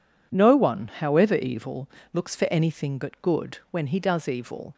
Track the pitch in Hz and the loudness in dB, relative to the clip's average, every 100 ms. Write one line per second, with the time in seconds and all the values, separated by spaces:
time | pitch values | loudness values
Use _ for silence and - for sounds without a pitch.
0 | _ _ _ 185 214 277 160 101 113 - | _ _ _ 4 6 8 4 0 -10 -4
1 | 151 151 214 175 131 117 135 135 135 - | 2 4 4 2 -2 -6 -8 -10 -12 -18
2 | - 170 - - - 165 160 - 143 135 | -8 -6 -6 -4 0 2 0 -2 -8 -6
3 | 143 _ 180 156 - - _ 175 143 185 | -10 _ -2 -2 -4 -14 _ -6 -4 -2
4 | 190 170 147 123 117 - - | -2 -2 -4 -6 -8 -12 -12